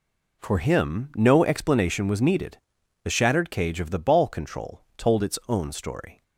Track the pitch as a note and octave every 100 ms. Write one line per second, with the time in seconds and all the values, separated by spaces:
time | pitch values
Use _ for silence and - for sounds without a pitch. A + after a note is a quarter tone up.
0 | _ _ _ _ - F#2+ A2+ E3+ D2 E2+
1 | C#3 G#2 A2+ D3 - D3 - B2+ F2 -
2 | G2+ G#2 C3+ F#3+ - - _ _ _ _
3 | G2 - A#2+ D3+ E3+ - E2+ E2 D#2+ F2
4 | D#2+ E3 C#3+ - D2+ - A1 - _ -
5 | A#2 A2 G2+ - - A2 D2 - - -
6 | - - _